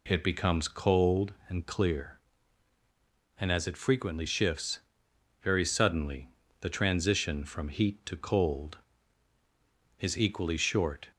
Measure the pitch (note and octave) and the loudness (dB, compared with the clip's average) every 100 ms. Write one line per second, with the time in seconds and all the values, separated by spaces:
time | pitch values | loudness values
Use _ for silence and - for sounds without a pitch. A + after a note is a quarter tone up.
0 | - F#2 F#2+ E2+ F#2+ E2+ - - G2+ F#2 | 0 0 0 0 2 2 -2 0 4 6
1 | F2+ F#2 G2 - - F2+ - - F#2 D2+ | 6 4 -2 -8 -8 -6 -4 0 0 0
2 | C#2 - _ _ _ _ _ _ _ _ | -6 -18 _ _ _ _ _ _ _ _
3 | _ _ _ - F#2+ F2 F2+ - - B2+ | _ _ _ -6 0 0 -2 -4 0 0
4 | G2 D#2+ D#2+ - F#2+ D#2+ - - _ _ | 0 -4 -4 0 0 0 -6 -8 _ _
5 | _ _ _ _ F#2+ F#2+ E2 - G#2+ E2 | _ _ _ _ 0 2 2 4 4 2
6 | D2 C2+ C#2 _ _ _ F2+ - G2 F2+ | -4 -6 -12 _ _ _ -8 0 2 2
7 | F2 G2 - D2 C#2+ - D2 D2+ G2+ G2+ | 2 0 0 -4 -6 -8 -6 0 0 -2
8 | - F2 - G#2 E2+ C#2 D2+ - _ _ | -12 -10 0 2 2 -2 -8 -16 _ _
9 | _ _ _ _ _ _ _ _ _ _ | _ _ _ _ _ _ _ _ _ _
10 | F#2+ - G#2+ - E2+ E2 - A2 E2 C#2+ | -4 0 0 0 -2 0 0 0 0 -4
11 | - | -14